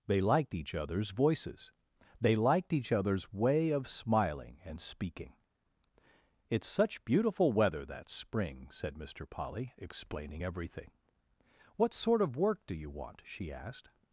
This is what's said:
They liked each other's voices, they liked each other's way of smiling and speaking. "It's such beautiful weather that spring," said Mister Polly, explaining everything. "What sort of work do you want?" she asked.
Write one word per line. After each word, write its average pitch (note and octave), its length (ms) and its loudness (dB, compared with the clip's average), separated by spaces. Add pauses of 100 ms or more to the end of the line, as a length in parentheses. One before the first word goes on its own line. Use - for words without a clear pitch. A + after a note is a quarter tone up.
They G2 140 4
liked B2 320 2
each E2 200 -6
other's F2 380 -2
voices, C#3 600 0 (480)
they A2+ 160 6
liked C3 360 4
each C#3+ 200 0
other's G2 420 2
way C#3+ 380 4
of C#3 160 0
smiling D2+ 800 0
and D#2+ 160 -10
speaking. - 540 -8 (1120)
"It's A2+ 160 0
such - 400 0
beautiful F3 480 4
weather F2+ 320 4
that C2+ 240 -12
spring," D2 640 -4
said D2+ 260 -8
Mister D2+ 300 -12
Polly, G#2 500 -8
explaining D2+ 680 -8
everything. F2 500 -6 (840)
"What A3+ 180 2
sort A3+ 280 2
of C3+ 160 0
work G3 280 0
do F2+ 100 -4
you D2+ 140 -6
want?" C#2 360 -10
she - 260 -8
asked. - 380 -10 (240)